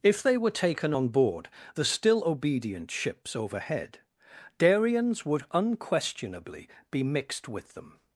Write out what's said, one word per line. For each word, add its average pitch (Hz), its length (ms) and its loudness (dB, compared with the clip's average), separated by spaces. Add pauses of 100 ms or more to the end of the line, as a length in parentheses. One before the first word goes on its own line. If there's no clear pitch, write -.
If 202 200 4
they 254 120 4
were 226 160 0
taken 160 440 0
on 131 160 2
board 110 400 2 (240)
the 151 120 -2
still 220 400 2
obedient 123 640 -2
ships - 440 -8
overhead, 110 640 -6 (600)
Darians 226 680 4
would 147 280 0
unquestionably 135 1160 -4 (220)
be 135 120 -4
mixed 135 460 -6
with 101 240 -10
them. - 260 -18 (160)